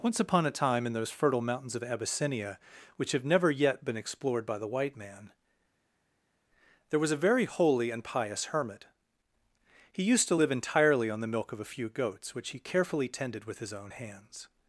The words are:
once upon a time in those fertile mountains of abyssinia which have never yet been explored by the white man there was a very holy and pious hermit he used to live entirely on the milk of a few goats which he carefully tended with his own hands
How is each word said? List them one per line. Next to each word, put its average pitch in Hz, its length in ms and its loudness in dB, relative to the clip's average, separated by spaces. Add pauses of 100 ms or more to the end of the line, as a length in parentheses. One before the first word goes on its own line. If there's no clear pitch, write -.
once 233 180 0
upon 180 280 4
a 139 40 0
time 120 360 0
in 117 60 -2
those 113 180 -2
fertile 127 320 2
mountains 120 320 -4
of 117 80 -4
abyssinia 117 720 -4 (400)
which - 140 -4
have 131 120 0
never 170 280 4
yet 139 340 2
been 120 120 -2
explored 117 500 -4
by 110 100 -4
the 107 100 -6
white 135 300 -4
man 101 320 -16 (1600)
there 151 100 2
was 156 120 2
a 151 40 4
very 196 300 4
holy 131 440 4
and 113 140 -6
pious 107 420 -2
hermit 117 400 -4 (1040)
he 185 140 -4
used 233 240 4
to 175 80 4
live 156 160 6
entirely 135 580 4
on 107 120 -4
the 113 80 -4
milk 113 240 -2
of 110 80 -10
a 104 60 -8
few 117 220 -8
goats 107 460 -6
which 120 160 -8
he - 80 -12
carefully 165 500 0
tended 113 360 -6
with 107 160 -10
his 104 120 -8
own 101 200 -12
hands 104 580 -16 (200)